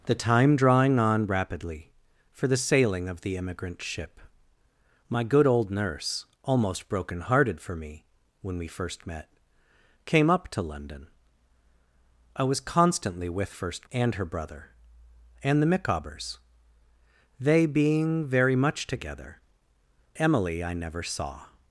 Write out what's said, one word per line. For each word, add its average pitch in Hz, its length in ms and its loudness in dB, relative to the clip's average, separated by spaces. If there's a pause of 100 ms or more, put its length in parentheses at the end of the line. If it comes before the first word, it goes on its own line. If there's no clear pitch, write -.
The 120 80 2
time 123 400 4
drawing 131 420 4
on 110 300 2
rapidly 85 640 -6 (420)
for - 140 -4
the 127 100 2
sailing 110 500 2
of 90 140 -8
the 95 160 -4
emigrant 90 460 -8
ship, - 360 -10 (880)
my 120 140 -2
good 139 220 6
old 120 240 4
nurse 98 560 -4 (180)
(almost 113 460 0
broken 90 320 -4
hearted 110 400 0
for 90 140 -10
me, 78 280 -14 (380)
when 92 160 -6
we 85 100 -6
first - 380 -10
met) 80 240 -12 (760)
came 156 260 4
up 180 180 0
to - 140 -4
London. 71 420 -12 (1300)
I 135 100 -2
was 131 140 0
constantly 98 680 0
with 92 240 -4
first, - 420 -8
and 120 220 0
her 95 100 -4
brother, 76 460 -10 (760)
and 147 180 2
the 151 40 2
Micawbers 82 720 -4 (1000)
(they 160 280 4
being 156 600 2
very 127 300 4
much 139 280 0
together); 71 560 -10 (800)
Emily 95 420 2
I 87 100 -4
never 85 300 -6
saw. - 440 -8 (240)